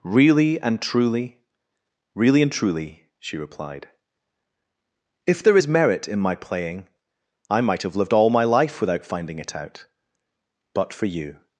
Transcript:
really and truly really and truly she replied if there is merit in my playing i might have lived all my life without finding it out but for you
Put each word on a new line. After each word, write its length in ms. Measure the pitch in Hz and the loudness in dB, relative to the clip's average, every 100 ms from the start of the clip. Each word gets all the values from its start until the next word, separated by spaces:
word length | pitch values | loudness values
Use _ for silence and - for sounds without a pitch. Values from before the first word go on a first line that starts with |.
really 560 | 87 113 147 151 156 160 | 2 4 6 4 2 0
and 220 | 117 113 | -4 -4
truly 580 | - 123 120 117 123 _ _ _ _ _ _ _ _ | -2 0 0 -2 -6 _ _ _ _ _ _ _ _
really 260 | 98 120 143 | 0 2 4
and 100 | 147 | 2
truly 560 | - 107 80 78 80 _ _ | 0 -2 -2 -8 -14 _ _
she 180 | - 80 | -12 -12
replied 500 | 73 - 73 69 - _ _ _ _ _ _ _ _ _ _ _ _ _ - | -12 -12 -12 -12 -18 _ _ _ _ _ _ _ _ _ _ _ _ _ -2
if 180 | 175 | 2
there 140 | 220 196 | 4 4
is 120 | 147 | 4
merit 400 | 165 151 90 - | 2 2 0 -4
in 120 | 104 | -2
my 160 | 95 90 | -2 -2
playing 520 | - 92 85 92 92 _ _ _ _ _ _ | -6 -6 -6 -10 -16 _ _ _ _ _ _
i 120 | 107 | 0
might 220 | 120 90 | 0 -2
have 120 | 98 95 | -4 -4
lived 180 | 95 | 0
all 160 | 110 113 | 4 4
my 140 | 117 | 2
life 360 | 117 117 151 - | 2 2 0 -2
without 260 | 98 85 - | -4 -4 -6
finding 340 | 87 82 80 | -8 -8 -12
it 160 | 76 78 | -12 -12
out 300 | 71 - - _ _ _ _ _ _ _ _ | -12 -16 -20 _ _ _ _ _ _ _ _
but 200 | - 95 | -4 -4
for 140 | - 107 | -4 -4
you 340 | 85 73 76 _ | -4 -10 -14 _